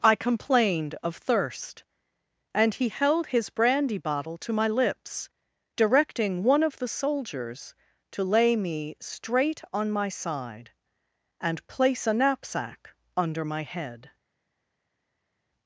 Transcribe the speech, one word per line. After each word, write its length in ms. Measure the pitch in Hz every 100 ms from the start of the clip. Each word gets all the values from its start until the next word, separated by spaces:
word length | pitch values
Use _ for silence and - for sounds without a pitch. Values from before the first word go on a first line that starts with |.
I 120 | 220
complained 800 | 214 247 233 - 254 220 165 151 -
of 120 | 175
thirst, 680 | - - 233 135 - - - _ _ _ _ _ _ _
and 200 | - 220
he 160 | - 240
held 380 | - 277 330 330
his 220 | 240 220
brandy 500 | - 233 269 277 202
bottle 380 | 156 147 160 165
to 140 | -
my 160 | 220 220
lips, 640 | 220 240 - - - - _ _ _ _
directing 720 | - 214 262 302 - 208 180
one 180 | 214 294
of 140 | 311 -
the 120 | 254
soldiers 840 | - 277 294 247 139 120 123 - _ _ _ _
to 100 | -
lay 320 | 190 214 233
me 400 | 226 185 156 151 -
straight 600 | - - - 247 302 311 -
on 180 | 208 214
my 180 | 208 202
side, 600 | - 180 143 123 110 120 _ _ _ _ _ _ _
and 260 | 170 160 _
place 400 | - 262 254 226
a 60 |
knapsack 760 | 220 277 269 - 160 117 - - _ _ -
under 280 | 165 156
my 180 | 156 151
head. 480 | 151 180 139 120 127 _ _ _ _ _ _ _ _ _ _ _ _ _ _ _